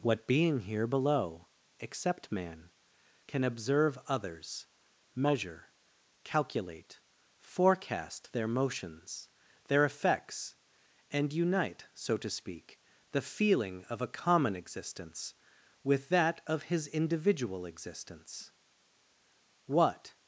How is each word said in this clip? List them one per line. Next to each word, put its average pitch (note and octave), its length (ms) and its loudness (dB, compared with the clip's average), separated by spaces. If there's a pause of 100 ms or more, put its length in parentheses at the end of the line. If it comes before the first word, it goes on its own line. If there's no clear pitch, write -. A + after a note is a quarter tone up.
What A2+ 220 2
being D3 360 4
here G#2+ 260 -2
below, A#2+ 600 0 (300)
except - 520 -4
man, E2+ 400 -6 (560)
can C3+ 160 -2
observe B2+ 640 2
others, F#2 580 -6 (480)
measure, A#2 600 -2 (500)
calculate, F#2 800 -2 (360)
forecast F3+ 920 0
their A2+ 160 0
motions, A2+ 800 -4 (400)
their C#3+ 160 6
effects, - 720 0 (560)
and C#3+ 220 0
unite, E3+ 600 0
so - 220 0
to A2 140 -4
speak, - 500 -10 (320)
the C#3+ 100 0
feeling A#2 680 2
of A2+ 120 -4
a B2 60 -2
common D3+ 480 2
existence - 800 -10 (500)
with C#3 240 2
that E3+ 400 2
of D#3 160 -2
his D#3+ 240 -2
individual D#3 800 0
existence? - 880 -14 (1120)
What C#3+ 480 2 (140)